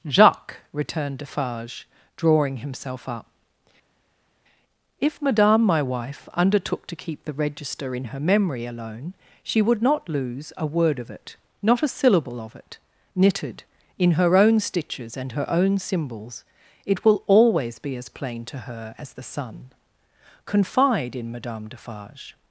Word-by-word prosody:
"Jacques," 140 Hz, -, +6 dB
returned 145 Hz, -2 st, -4 dB
Defarge, 125 Hz, -5 st, -6 dB, 0.3 s
drawing 155 Hz, -4 st, +3 dB
himself 130 Hz, 0 st, -9 dB
up, 120 Hz, -3 st, -7 dB, 1.7 s
"if 295 Hz, +2 st, -1 dB
madame 220 Hz, -5 st, +5 dB
my 170 Hz, -8 st, +4 dB
wife 130 Hz, 0 st, -5 dB
undertook 190 Hz, +2 st, +1 dB
to 170 Hz, -, -9 dB
keep 155 Hz, -1 st, -9 dB
the 150 Hz, -, -6 dB
register 145 Hz, -2 st, -4 dB
in 125 Hz, -, -5 dB
her 135 Hz, +3 st, -8 dB
memory 170 Hz, -, +1 dB
alone, 120 Hz, -, -9 dB, 0.3 s
she 220 Hz, -, +2 dB
would 225 Hz, +1 st, +2 dB
not 275 Hz, -, +2 dB
lose 135 Hz, -1 st, -5 dB
a 155 Hz, -, -2 dB
word 160 Hz, -3 st, +1 dB
of 120 Hz, -, -9 dB
it -, -, -14 dB, 0.3 s
not 240 Hz, +6 st, +3 dB
a 300 Hz, -, +3 dB
syllable 165 Hz, -, +2 dB
of 110 Hz, 0 st, -12 dB
it. -, -, -17 dB, 0.4 s
Knitted, 195 Hz, +1 st, +1 dB, 0.3 s
in 180 Hz, -2 st, +4 dB
her 175 Hz, +2 st, +3 dB
own 220 Hz, +3 st, +7 dB
stitches 150 Hz, -, -4 dB
and 130 Hz, -1 st, -7 dB
her 145 Hz, -, -3 dB
own 195 Hz, +3 st, +2 dB
symbols, 125 Hz, -, -5 dB, 0.4 s
it 195 Hz, 0 st, -1 dB
will 215 Hz, -1 st, +5 dB
always 195 Hz, -, +5 dB
be 140 Hz, -2 st, -6 dB
as 125 Hz, 0 st, -9 dB
plain 120 Hz, -4 st, -8 dB
to 135 Hz, -, -9 dB
her 115 Hz, -3 st, -10 dB
as 140 Hz, -4 st, -12 dB
the 130 Hz, -, -13 dB
sun. 110 Hz, -, -9 dB, 0.7 s
Confide 205 Hz, -, +2 dB
in 115 Hz, -2 st, -7 dB
Madame 115 Hz, -3 st, -8 dB
Defarge. 105 Hz, -3 st, -13 dB
145 Hz, 150 wpm, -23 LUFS, 125-190 Hz, 1.7 s, own